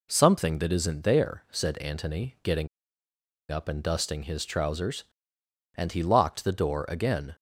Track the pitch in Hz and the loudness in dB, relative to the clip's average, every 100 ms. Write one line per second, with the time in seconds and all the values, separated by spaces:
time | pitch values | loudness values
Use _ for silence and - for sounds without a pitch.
0 | _ - 156 196 82 78 85 90 82 76 | _ 6 6 6 0 0 0 2 0 0
1 | 98 135 - - _ - 80 - 73 76 | 2 4 2 -6 _ -4 -2 -2 -6 -4
2 | 80 80 127 _ - 80 78 _ _ _ | -4 -4 -6 _ -2 0 -2 _ _ _
3 | _ _ _ _ - 78 - 73 80 82 | _ _ _ _ -6 -6 -4 -4 -2 -2
4 | - 78 69 78 - 82 76 76 92 - | -2 -6 -6 -6 -4 -2 -2 -2 -4 -6
5 | - _ _ _ _ _ _ - 85 87 | -14 _ _ _ _ _ _ -6 -4 -2
6 | 85 120 80 - 98 92 76 73 - 85 | 4 4 4 0 -4 0 0 0 -4 -2
7 | 117 90 71 - | 0 -2 -4 -12